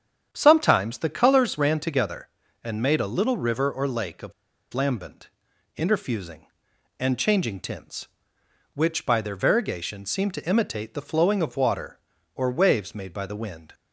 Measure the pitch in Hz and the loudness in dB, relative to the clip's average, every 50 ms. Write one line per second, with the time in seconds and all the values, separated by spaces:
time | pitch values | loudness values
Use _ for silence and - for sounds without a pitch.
0 | _ _ _ _ _ _ _ - - 294 320 311 - - 123 95 98 113 113 - | _ _ _ _ _ _ _ 6 8 8 8 8 6 4 4 4 2 -4 -6 -4
1 | - 156 - - - 262 277 269 254 190 - - 143 147 156 151 - 165 135 135 | -6 -6 0 4 4 6 6 4 2 2 0 0 0 2 2 0 -2 -2 0 0
2 | 110 90 85 - - _ _ _ _ _ _ _ - 120 107 107 117 135 156 139 | 0 0 -4 -10 -12 _ _ _ _ _ _ _ -8 -6 -4 0 0 2 2 2
3 | 107 98 110 151 220 254 254 190 123 117 117 117 135 139 - 131 135 143 120 120 | 0 -2 -2 -2 0 0 -2 0 -2 -2 0 0 -2 -2 0 -2 -4 -2 -2 -2
4 | 101 90 - - - 95 - _ _ _ _ _ _ _ - 127 139 143 127 101 | -4 -4 -8 -12 -14 -14 -14 _ _ _ _ _ _ _ -4 -2 0 0 -2 -2
5 | 90 76 - _ - _ _ _ _ _ _ _ _ _ _ - 160 185 214 - | -6 -12 -14 _ -20 _ _ _ _ _ _ _ _ _ _ -4 0 0 0 -2
6 | - - 117 104 90 85 80 78 - _ _ _ _ _ _ _ _ _ _ _ | 0 -4 -4 -4 -4 -8 -12 -16 -20 _ _ _ _ _ _ _ _ _ _ _
7 | 131 131 127 - - 214 208 196 151 117 98 95 - - 104 80 - _ - - | 0 0 0 2 2 2 2 2 0 -2 -6 -6 -8 -8 -10 -10 -10 _ -14 -16
8 | - _ _ _ _ _ _ _ _ _ _ _ _ _ _ 135 156 165 160 - | -16 _ _ _ _ _ _ _ _ _ _ _ _ _ _ 0 0 0 0 -4
9 | - - 120 113 101 104 101 95 127 143 190 233 208 151 95 87 - - 107 98 | 0 0 0 0 0 -4 -4 0 2 2 2 2 0 -2 -6 -6 -8 -10 -10 -10
10 | 101 - - - 196 202 180 - - 160 196 226 190 - - 107 110 113 _ 143 | -8 -8 -4 -2 -2 -2 -4 -4 -2 0 0 0 0 0 -4 -6 -6 -6 _ -10
11 | - - - 160 170 190 208 202 170 127 - 135 131 120 101 85 78 76 - _ | -8 -2 2 2 2 4 2 0 -2 -2 0 0 2 2 2 0 -6 -12 -14 _
12 | _ _ _ _ _ _ _ - 131 127 123 139 190 190 147 107 98 - - 104 | _ _ _ _ _ _ _ -2 -2 -2 0 2 4 4 4 2 -2 -6 -10 -10
13 | 95 95 90 104 98 92 104 104 113 101 85 80 82 78 - _ _ _ | -10 -8 -6 -6 -6 -6 -6 -6 -6 -6 -8 -10 -14 -20 -20 _ _ _